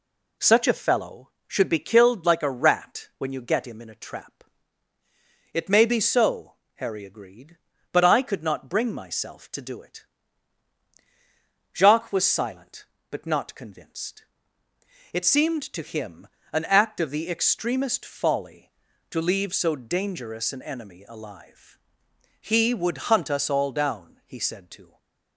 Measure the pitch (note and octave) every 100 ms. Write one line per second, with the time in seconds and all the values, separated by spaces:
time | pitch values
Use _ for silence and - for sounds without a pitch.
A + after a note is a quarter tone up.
0 | _ _ _ _ - A#3+ - - - B2
1 | F2+ G2 C3 _ _ - E3 F#3+ - A3+
2 | A#3+ A3 E3 E3 D3 B2 D3+ G#2+ - -
3 | - _ C3+ C3 B2 D3+ B2 A2 A2+ A2
4 | - G#2+ - _ - _ _ _ _ _
5 | _ _ _ _ _ E3 E3 G#3 A#3 A#3
6 | - B3 G#3 G2 D#2 _ _ _ B2 G#2+
7 | G2 G2+ F#2+ G2+ D3+ - _ _ _ F3+
8 | F3 A3+ C4 F3 D#3+ C#3+ B2+ G3 A#3+ D3
9 | F#2 - F#2+ D#2+ - - B2+ A#2 - -
10 | _ _ _ _ _ _ _ _ _ _
11 | _ _ _ _ _ _ _ - F#3+ A3+
12 | - F#3+ - - A#2+ F2+ - - - _
13 | _ D3 E3 D3+ A#2+ - A2+ F#2 D2+ -
14 | - - _ _ _ _ _ _ _ _
15 | - F3+ - D4 D#4+ E4 - - C#3+ D#3
16 | G#2+ E2 G2+ _ _ D#3 D#3+ G3 A3 -
17 | D3 D3 E3 E3+ - - A3+ C4 C4+ -
18 | - - E3 B2 F2 E2+ _ _ _ _
19 | _ E3 E3 G3 G3 - E3+ D3 A#2 F3
20 | G3+ D#3+ A#2 A2+ - C3+ D3+ C3 G#2 F2+
21 | G2 A2+ G#2+ F#2 D2+ _ - _ _ _
22 | _ _ _ _ - A3+ A3+ A#3 F3 D3+
23 | - G#3+ D3+ C#3+ - C#3 C#3 C3 D3 G#2+
24 | E2 - _ B2 - G#2 F2+ - F#2 _
25 | _ _ _